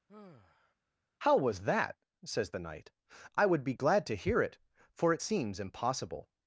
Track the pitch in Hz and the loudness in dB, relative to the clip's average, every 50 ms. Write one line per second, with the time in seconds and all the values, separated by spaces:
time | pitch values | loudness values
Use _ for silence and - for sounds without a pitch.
0 | _ _ 196 214 208 185 151 117 98 _ _ _ _ _ _ _ _ _ _ _ | _ _ -20 -20 -20 -20 -20 -20 -20 _ _ _ _ _ _ _ _ _ _ _
1 | _ _ _ _ - 285 285 220 143 120 101 90 98 120 190 226 - - - _ | _ _ _ _ 4 6 6 6 4 2 0 0 -2 0 0 0 -2 -4 -6 _
2 | _ _ _ _ - - - - 104 - - 95 85 82 76 80 - - _ _ | _ _ _ _ -14 -6 -4 -4 -4 -4 -6 -10 -8 -10 -12 -14 -16 -20 _ _
3 | _ _ - - - - _ - 208 196 175 151 123 135 123 - 127 147 185 208 | _ _ -20 -20 -20 -6 _ 0 2 4 2 2 0 -4 -4 0 2 2 2 2
4 | - - 113 98 - 175 240 214 117 - - _ _ _ _ _ - _ _ - | 0 -2 -6 -4 -2 0 2 2 0 0 -4 _ _ _ _ _ -20 _ _ 0
5 | 170 165 165 - - - 220 196 123 104 98 101 101 92 - - 117 123 131 - | 2 2 2 0 -2 -2 -2 -2 -2 -2 -4 -6 -8 -10 -8 -4 -2 -2 -2 -4
6 | - 85 78 - - _ _ _ _ | -8 -8 -10 -12 -14 _ _ _ _